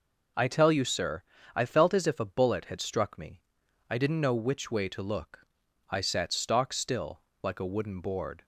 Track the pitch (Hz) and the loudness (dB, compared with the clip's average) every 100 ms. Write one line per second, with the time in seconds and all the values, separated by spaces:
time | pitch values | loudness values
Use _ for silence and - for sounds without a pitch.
0 | _ _ _ - 127 - 156 156 127 - | _ _ _ -2 0 6 6 6 0 -2
1 | 85 80 _ - - - 123 156 180 196 | -2 -4 _ -20 -6 -4 2 6 6 4
2 | 165 - 104 - 127 92 - 90 - 117 | 0 -2 -4 4 4 2 -4 -8 -4 0
3 | 104 - 78 - _ _ _ _ _ 120 | -2 -4 -16 -16 _ _ _ _ _ 0
4 | 139 160 143 120 113 139 - 110 95 - | 0 2 2 2 0 -4 -2 -2 -2 -4
5 | 98 101 - - _ _ _ _ _ 98 | -4 -4 -6 -20 _ _ _ _ _ -4
6 | 95 98 85 - - 113 131 - - 120 | -2 -2 -2 -4 0 0 0 -4 -4 -4
7 | 85 - _ _ 98 - 92 101 104 95 | -4 -10 _ _ -6 -4 -4 -4 -4 -6
8 | 98 95 73 - | -4 -4 -6 -8